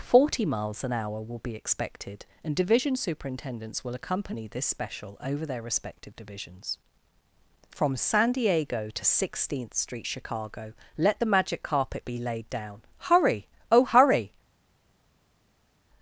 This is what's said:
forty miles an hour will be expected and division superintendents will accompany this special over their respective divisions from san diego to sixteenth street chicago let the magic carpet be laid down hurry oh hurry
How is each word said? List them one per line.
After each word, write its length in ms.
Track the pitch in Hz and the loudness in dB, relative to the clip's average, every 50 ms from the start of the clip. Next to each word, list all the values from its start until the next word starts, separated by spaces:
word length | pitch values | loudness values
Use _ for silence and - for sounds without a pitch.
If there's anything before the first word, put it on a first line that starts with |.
forty 440 | - - - 254 285 294 - - 220 | 2 8 8 8 8 8 2 0 0
miles 380 | 160 123 107 107 107 104 - - | 0 0 0 -2 -4 -4 -4 -4
an 80 | 123 | -2
hour 300 | 123 117 107 107 107 110 | -2 -2 -2 -2 -4 -6
will 180 | 110 113 120 117 | -6 -8 -8 -6
be 160 | - 127 110 | -6 -6 -8
expected 720 | 107 _ - - - 117 - - - - 101 101 - - _ _ _ | -6 _ -4 -2 -2 -4 -6 -6 -12 -12 -12 -12 -12 -16 _ _ _
and 140 | - 160 147 | -6 -2 0
division 400 | 156 180 180 220 254 - 285 262 | 0 4 4 4 4 4 0 -2
superintendents 880 | 247 - 180 156 _ - 139 131 127 - 139 123 110 110 110 110 - - | -2 -2 -4 -4 _ -6 -8 -8 -6 -6 -8 -8 -6 -8 -8 -8 -8 -6
will 100 | 123 120 | -6 -8
accompany 540 | 127 - - 180 202 196 - 196 117 110 | -6 -4 -4 -4 -4 -4 -6 -6 -8 -8
this 180 | 107 - 127 131 | -6 -6 -4 -4
special 500 | - - - 117 104 - - - 98 104 - | -4 -4 -4 -6 -6 -6 -10 -10 -12 -12 -8
over 240 | - 139 143 147 160 | -4 -4 -2 -2 -2
their 160 | 139 131 120 | -4 -4 -6
respective 540 | 113 120 - - - 101 - _ - 104 98 | -4 -4 -6 -4 -6 -8 -12 _ -18 -16 -14
divisions 640 | - 107 107 101 98 - 87 90 92 101 - - _ _ _ _ _ _ _ _ _ _ _ _ _ _ _ _ _ - | -14 -14 -12 -12 -12 -12 -14 -14 -14 -10 -10 -10 _ _ _ _ _ _ _ _ _ _ _ _ _ _ _ _ _ -20
from 280 | _ - - 160 139 135 | _ -4 -2 0 0 0
san 360 | 127 - - - 208 226 240 | -2 -2 0 2 2 2 2
diego 580 | 247 262 240 208 175 160 151 - 120 113 107 107 | 0 0 2 2 2 2 0 -2 -4 -4 -4 -6
to 140 | - - - | -8 -2 -2
sixteenth 720 | - - - 190 - - - - - 151 131 120 110 - | 0 0 0 -2 -4 -4 -8 -6 -4 -4 -6 -6 -6 -6
street 320 | - - - 127 117 - | -6 -6 -6 -8 -8 -6
chicago 680 | - - 127 - - 123 110 110 107 - 110 110 110 110 - - - _ | -8 -8 -8 -6 -6 -6 -4 -6 -6 -10 -12 -12 -14 -14 -18 -20 -14 _
let 260 | - 156 202 208 - | 2 2 2 4 2
the 60 | 233 | 0
magic 380 | 220 202 190 180 - - - - | 2 4 2 2 0 -4 -6 -4
carpet 420 | - 156 139 135 - - - - | 0 0 0 0 0 -4 -8 -6
be 140 | 120 120 120 | -6 -6 -4
laid 280 | 120 120 117 117 110 - | -4 -4 -4 -6 -6 -6
down 320 | - 113 107 107 104 107 - - - - | -6 -6 -6 -8 -12 -16 -20 -20 -20 -14
hurry 480 | - - 339 370 339 208 120 104 - _ - _ - - | 2 4 4 6 6 4 2 0 -4 _ -20 _ 0 6
oh 140 | 226 240 262 | 6 6 6
hurry 500 | - - 247 277 277 202 123 104 - _ _ _ _ _ _ _ _ _ _ _ _ _ _ _ _ _ _ _ _ _ _ _ _ _ _ _ _ _ _ _ _ _ _ | 8 8 8 8 8 6 2 0 -4 _ _ _ _ _ _ _ _ _ _ _ _ _ _ _ _ _ _ _ _ _ _ _ _ _ _ _ _ _ _ _ _ _ _